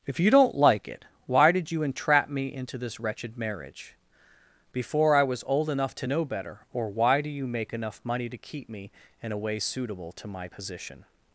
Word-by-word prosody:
If 140 +1 -5
you 195 +5 +5
don't 270 -2 +8
like 135 -8 +5
it, - - -12 0.2
why 145 +5 +7
did 180 -3 -2
you 160 -2 -1
entrap 145 +1 +3
me 135 -1 -4
into 130 -1 -8
this 120 -2 -7
wretched 115 +1 -6
marriage, 110 -5 -8 0.8
before 150 +5 +2
I 140 - +7
was 130 -3 -3
old 150 +3 0
enough 135 -2 -1
to 130 - -6
know 150 +6 0
better, 105 -5 -8
or 115 -3 -3
why 120 +7 +3
do 150 - -6
you 140 -3 -5
make 115 -3 -5
enough 110 -2 -6
money 120 0 -3
to 125 - -10
keep 140 +2 -12
me 100 -3 -12 0.3
in 115 -2 -6
a - - -4
way 110 +1 -3
suitable 100 -7 -4
to - - -14
my 95 -3 -9
position?" 90 0 -11
125 Hz, 205 wpm, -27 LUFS, 110-145 Hz, 0.8 s, don't